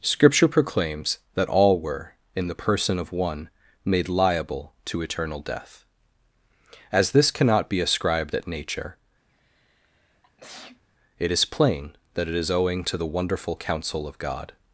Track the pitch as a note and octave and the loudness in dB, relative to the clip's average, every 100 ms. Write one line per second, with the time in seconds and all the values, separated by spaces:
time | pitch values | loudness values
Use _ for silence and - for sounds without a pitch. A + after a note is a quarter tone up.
0 | - - D3 - E3 - C#3 - E2 D2+ | -4 4 6 6 2 2 0 -2 -2 -4
1 | - - _ - F#2 F#2 G2+ F2+ D2+ C#2 | -6 -8 _ -4 0 6 6 4 0 -6
2 | D2+ _ _ - F2+ E2+ - G2+ - F2+ | -10 _ _ -6 -4 -2 0 0 0 -2
3 | E2+ F2 F2+ D2+ D#2+ _ _ _ F#2+ F#2 | -4 -2 -2 -4 -12 _ _ _ 0 0
4 | E2+ F#2 F#2 E2+ D2 C#2+ C#2+ _ - F2 | 2 2 4 2 -2 -8 -10 _ -8 -6
5 | E2 - D#2+ D2+ - B2 - - _ _ | -4 -4 -4 -4 -6 -8 -10 -20 _ _
6 | _ _ _ _ _ _ _ - - G2 | _ _ _ _ _ _ _ -20 -2 0
7 | F#2+ - - - B2+ G#2+ E2 F#2 E2 - | 4 4 4 2 4 4 2 -2 0 0
8 | F2 E2 D#2 - - D#2+ D#2 - - - | 0 0 -2 -4 -4 -8 -6 -8 -8 -14
9 | _ _ _ _ _ _ _ _ _ _ | _ _ _ _ _ _ _ _ _ _
10 | _ _ _ _ - - - - _ _ | _ _ _ _ -20 -18 -20 -20 _ _
11 | _ _ F2 F2 - - D3 D2 - - | _ _ -2 0 -2 2 2 2 -8 -16
12 | _ - E2 E2+ E2 F2+ F#2 F2+ F2 E2+ | _ -6 -2 -2 0 2 2 0 -4 -4
13 | D#2+ E2+ F2+ F#2+ - E2 - D#2+ - D#2+ | -2 -2 -2 -4 -4 -6 -4 -4 -4 -6
14 | D2+ - D2 C2+ - _ _ | -6 -8 -8 -8 -10 _ _